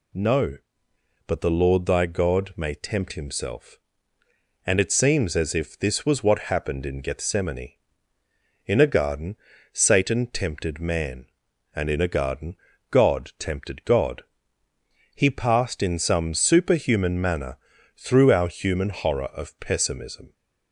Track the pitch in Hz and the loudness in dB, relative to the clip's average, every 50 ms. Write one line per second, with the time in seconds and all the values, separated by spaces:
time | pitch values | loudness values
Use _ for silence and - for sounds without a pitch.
0 | _ _ _ 92 101 113 127 143 117 73 67 - _ _ _ _ _ _ _ _ | _ _ _ -2 0 2 2 2 0 -2 -6 -10 _ _ _ _ _ _ _ _
1 | _ _ _ _ _ - 85 85 - 87 82 85 90 90 92 92 90 92 90 87 | _ _ _ _ _ -6 -4 -2 0 0 2 4 4 4 4 2 2 2 2 2
2 | 90 87 82 - 87 87 90 95 98 - - - 80 76 76 _ - - 110 101 | 0 -2 0 0 0 2 2 0 -2 -4 -8 -6 -6 -6 -6 _ -8 -6 -4 -4
3 | 92 - - 80 73 69 - - 73 64 60 57 _ - - _ _ _ _ _ | -4 -4 -8 -10 -10 -8 -8 -8 -8 -8 -10 -12 _ -20 -20 _ _ _ _ _
4 | _ _ _ _ _ _ _ _ _ _ _ _ _ 90 92 98 98 - - - | _ _ _ _ _ _ _ _ _ _ _ _ _ 0 2 2 2 0 0 2
5 | 127 139 156 147 117 85 - 85 80 76 - 82 78 - - _ - 104 - - | 2 2 2 2 0 0 0 -2 -2 0 -2 -4 -4 -4 -6 _ -2 -2 -2 0
6 | - - 147 - - 104 104 - - - 95 85 - - 69 69 67 69 67 67 | 0 0 -2 2 2 2 2 2 0 -4 -4 -2 -2 -4 -8 -6 -6 -8 -8 -6
7 | 67 71 71 - - - - 104 95 85 67 62 62 - _ _ _ _ _ _ | -6 -8 -8 -6 -6 -4 -2 -2 -2 -2 -6 -8 -12 -14 _ _ _ _ _ _
8 | _ _ _ _ _ _ _ _ _ _ _ _ _ - 101 117 151 143 - 80 | _ _ _ _ _ _ _ _ _ _ _ _ _ 0 4 4 4 4 4 0
9 | 73 71 71 71 80 90 107 _ _ _ - - _ _ _ - - - 110 95 | 0 0 -4 -6 -8 -10 -10 _ _ _ -20 -20 _ _ _ -2 2 4 4 4
10 | 92 - 113 120 123 - - - 101 85 78 - - 82 76 78 85 85 85 82 | 4 2 -2 -2 -2 -4 -4 -4 -4 -4 -6 -6 -6 -8 -6 -4 -4 -2 -2 -2
11 | 78 67 64 64 62 _ _ _ _ _ _ _ _ _ _ 78 76 76 76 73 | -4 -6 -8 -12 -18 _ _ _ _ _ _ _ _ _ _ -6 -2 -2 0 0
12 | 87 87 - 80 69 67 67 67 76 80 - _ _ _ _ _ _ _ - 131 | 0 0 0 -2 -2 -2 -4 -6 -8 -12 -12 _ _ _ _ _ _ _ 4 4
13 | 113 87 69 67 64 - _ _ - - 76 71 - - 69 - _ - 120 113 | 4 4 2 0 -6 -14 _ _ -8 -8 -8 -8 -8 -12 -12 -12 _ 2 2 2
14 | 80 64 62 - - _ _ _ _ _ _ _ _ _ _ _ _ _ _ _ | 2 0 -6 -12 -18 _ _ _ _ _ _ _ _ _ _ _ _ _ _ _
15 | _ _ _ - 143 143 - - 123 123 113 120 127 117 - - 101 92 87 82 | _ _ _ 0 0 0 0 0 0 2 2 2 2 -2 -4 -4 -2 -2 -2 -2
16 | - - 98 85 82 82 78 - - - 165 175 175 - 175 151 - - 117 101 | 0 0 0 0 0 -2 -4 -2 0 4 4 4 4 2 -2 0 2 0 2 2
17 | 92 90 90 90 92 90 85 76 67 65 65 _ _ _ _ _ _ _ _ _ | 2 0 0 0 0 0 -2 -2 -6 -10 -12 _ _ _ _ _ _ _ _ _
18 | - - 127 131 135 131 110 90 87 87 - - - 98 92 90 95 104 - - | -4 2 4 6 8 8 6 6 2 -2 -4 -4 -2 -2 0 0 -2 -4 -4 -2
19 | - 80 71 67 65 - - - 78 - _ _ - - 95 80 - - 69 64 | -2 -2 -2 -2 -4 -6 -8 -10 -12 -12 _ _ -4 -4 -2 -2 -2 -4 -6 -8
20 | 60 - - - - - _ _ _ _ _ _ _ _ | -10 -14 -14 -18 -20 -20 _ _ _ _ _ _ _ _